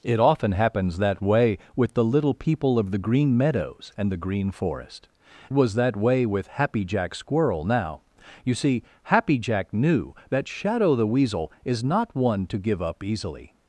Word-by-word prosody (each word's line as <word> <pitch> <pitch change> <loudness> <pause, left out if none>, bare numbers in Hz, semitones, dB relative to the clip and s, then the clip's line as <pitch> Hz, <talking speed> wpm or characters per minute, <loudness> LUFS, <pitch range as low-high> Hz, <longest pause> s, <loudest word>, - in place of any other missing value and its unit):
It 120 -2 0
often 120 -6 +4
happens 100 -4 0
that 100 0 0
way 105 +1 +4 0.2
with 125 -4 +1
the 120 - +3
little 140 +4 +2
people 135 -6 +1
of 100 -4 -1
the 105 - -1
Green 120 +6 +2
Meadows 145 +5 -1
and 100 0 -1
the 95 - -4
Green 95 +3 -3
Forest. 95 - -7 0.5
Was 130 -7 +3
that 125 -1 +2
way 125 +4 +2
with 100 -3 -2
Happy 130 -8 -2
Jack 90 - -3
Squirrel - - -1
now. - - -1 0.4
You 125 -1 0
see, 125 -2 0 0.2
Happy 180 -5 +3
Jack 110 -7 -3
knew 145 +10 +1 0.2
that 135 +1 0
Shadow 205 -6 +1
the 115 -3 +1
Weasel 110 - 0
is 125 -3 -2
not 210 - 0
one 115 -8 0
to 100 - -5
give 105 -2 -2
up 85 +2 -6
easily. 105 0 -7
115 Hz, 180 wpm, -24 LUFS, 100-135 Hz, 0.5 s, often